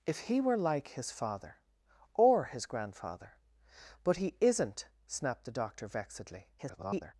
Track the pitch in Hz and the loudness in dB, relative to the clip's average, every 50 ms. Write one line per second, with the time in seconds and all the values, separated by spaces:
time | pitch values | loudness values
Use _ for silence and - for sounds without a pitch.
0 | _ - 156 - - - 240 269 269 262 240 220 175 160 151 143 - - - 135 | _ -2 -4 -4 -2 0 0 2 4 2 2 4 4 2 2 0 -2 -6 -10 -8
1 | 120 - - - 120 110 104 98 - 78 - _ _ _ _ _ _ _ _ _ | -8 -8 -4 -4 -2 -2 -2 -4 -8 -14 -18 _ _ _ _ _ _ _ _ _
2 | - _ _ - 226 254 254 202 131 - - 120 - - - 113 107 101 95 - | -20 _ _ 6 8 8 8 6 2 -2 -6 -8 -8 -6 -4 -4 -4 -6 -8 -8
3 | - 90 85 87 - - - _ _ _ _ _ _ - - - - - - _ | -8 -8 -8 -8 -14 -20 -20 _ _ _ _ _ _ -20 -20 -20 -20 -20 -20 _
4 | _ 180 175 180 196 175 - _ 214 247 233 - 151 104 101 - - - _ _ | _ 0 2 2 0 -4 0 _ 4 4 6 4 0 -2 -2 -12 -14 -14 _ _
5 | _ - - - 156 131 120 - - 127 113 131 113 104 - - 113 98 - 113 | _ -12 -8 -2 -2 -2 -2 -2 -8 -8 -4 -4 -4 -4 -4 -10 -12 -6 -6 -6
6 | 101 - - - 101 - 85 92 - _ _ _ - 131 - - 165 190 208 180 | -6 -6 -12 -14 -12 -12 -14 -14 -16 _ _ _ -12 -12 -10 -8 -6 -4 -4 -4
7 | - - - | -6 -10 -18